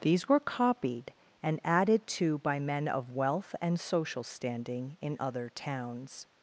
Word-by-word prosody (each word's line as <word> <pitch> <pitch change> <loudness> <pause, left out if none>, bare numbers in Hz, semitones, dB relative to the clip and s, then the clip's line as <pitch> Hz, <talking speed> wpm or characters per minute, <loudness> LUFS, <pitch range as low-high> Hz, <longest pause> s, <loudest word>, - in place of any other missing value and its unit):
These 170 +3 +4
were 285 +1 +8
copied 235 - 0 0.3
and 155 0 0
added 200 +6 +5
to 160 -9 +1
by 145 -1 0
men 145 +1 -1
of 130 -3 -2
wealth 135 +8 -1
and 170 0 +1
social 160 -8 -1
standing 125 +4 -6
in 150 -1 -4
other 125 -2 -3
towns. 130 -1 -7
145 Hz, 150 wpm, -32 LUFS, 125-170 Hz, 0.3 s, were